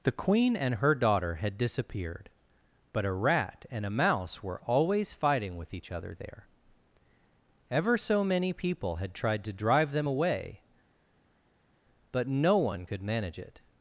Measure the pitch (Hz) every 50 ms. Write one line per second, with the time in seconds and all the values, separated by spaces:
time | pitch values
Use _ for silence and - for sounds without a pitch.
0 | _ - - - - - 202 226 247 247 240 185 139 127 123 95 139 147 151 127
1 | 123 110 104 95 87 85 85 80 110 104 98 104 120 117 - - 117 - - 104
2 | 90 80 85 - - - _ _ _ _ _ _ _ _ _ _ _ _ - 110
3 | 98 98 95 92 104 135 170 151 101 - - - - - 127 110 104 101 104 120
4 | 160 196 160 101 92 87 - - - 95 90 - - - 120 135 160 175 202 208
5 | 208 - - - - 143 143 127 104 95 87 85 80 - - 90 - - 92 85
6 | 92 92 92 - - - - - - _ _ _ _ - _ _ _ _ _ _
7 | _ _ _ _ _ _ _ _ _ _ _ _ _ _ 123 143 170 226 240 220
8 | - - 208 208 202 190 185 180 180 185 175 - - 180 180 - - 90 82 90
9 | 98 95 - - - 113 107 107 98 110 98 98 104 110 127 151 160 143 139 151
10 | 147 143 135 131 160 180 135 92 87 - 101 - _ _ _ _ _ _ _ _
11 | _ _ _ _ _ _ _ _ _ _ _ _ _ _ _ _ _ _ _ _
12 | _ _ - 127 120 131 135 135 147 175 208 202 151 107 90 101 90 - 107 95
13 | 95 101 110 117 104 87 80 - - - - - _ _ _ _